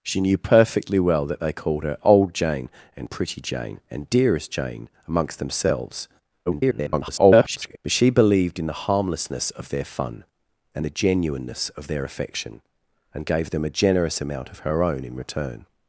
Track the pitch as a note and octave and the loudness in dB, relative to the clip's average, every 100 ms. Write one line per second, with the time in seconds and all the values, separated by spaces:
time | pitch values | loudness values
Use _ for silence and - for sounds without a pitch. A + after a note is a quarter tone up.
0 | - G2 F#2+ F#2+ - A2+ A2 - - G2 | -4 0 2 0 6 6 6 0 0 2
1 | F2 D#2+ C#2+ D2 D#2+ - - D2+ D2+ C#2+ | 2 2 0 -4 -4 -4 -4 -2 -4 0
2 | - G#2 F#2+ - E2 C#2 B1 - - - | 6 6 6 0 -2 -2 -8 -16 -20 -14
3 | B1 - F2+ - - B1 A1 G1+ _ A#1+ | -12 -6 -6 -6 -8 -6 -8 -12 _ -12
4 | C#2+ B2 B2+ D#2+ - - C2 A#1 A#1 _ | 0 2 4 2 -2 -6 -6 -8 -14 _
5 | - E2 D2 - C#2 - - B1+ A#1+ - | -2 0 0 -6 -6 0 0 0 -4 -10
6 | - _ _ _ - D2 C3+ - D2 D2+ | -14 _ _ _ -4 0 0 0 -2 -2
7 | D2 - G2 F#2+ - - - - F2+ - | -4 4 8 8 6 -6 -12 -10 -4 2
8 | B2+ B2 G#2+ G2 F2+ E2+ D#2+ D2+ - G2+ | 4 6 4 4 2 -2 -6 -4 0 0
9 | F#2+ E2 - B1+ - - B1 C#2 C2+ - | 0 -4 -6 -6 -6 -8 -8 -6 -6 -6
10 | B1+ A1+ - _ _ _ _ C#2+ D2+ - | -6 -8 -18 _ _ _ _ -8 -6 0
11 | G2 F#2 D#2+ C2+ B1 B1 - - D2 D2+ | 2 2 0 -4 -8 -8 -10 -10 -6 -6
12 | C2+ - D2+ - A1+ A1 _ _ _ _ | -6 -6 -8 -8 -12 -16 _ _ _ _
13 | _ - D#2 E2 D#2+ D#2+ D#2 - G2 F#2 | _ -10 -2 -2 -2 -4 -4 2 2 2
14 | E2 - C#2+ C#2 B1+ - D2+ D#2+ F2 C#2 | 0 -4 -6 -8 -10 -10 -4 0 0 -2
15 | B1+ B1 C2 - C#2 A1+ - _ | -8 -12 -8 -6 -8 -10 -18 _